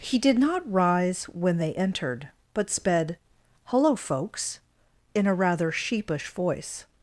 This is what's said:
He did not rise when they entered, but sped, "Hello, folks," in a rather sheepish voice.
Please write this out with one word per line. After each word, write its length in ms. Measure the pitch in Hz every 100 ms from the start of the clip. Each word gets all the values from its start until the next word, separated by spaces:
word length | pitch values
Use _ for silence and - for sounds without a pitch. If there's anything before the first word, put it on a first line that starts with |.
He 140 | - 254
did 220 | 269 240
not 300 | 285 359 320
rise 560 | 185 175 175 180 180
when 320 | - 175 180 170
they 180 | 160
entered, 560 | - 190 185 147 123 143 _ _
but 160 | - 208
sped, 480 | - 196 170 160 175 _ _ _ _ -
"Hello, 300 | 247 302
folks," 680 | 240 - 135 196 - - - _ _ _ _ _
in 140 | 208 196
a 80 |
rather 380 | 185 185 170 165
sheepish 560 | - - 226 - 151 -
voice. 560 | - 180 - - - - _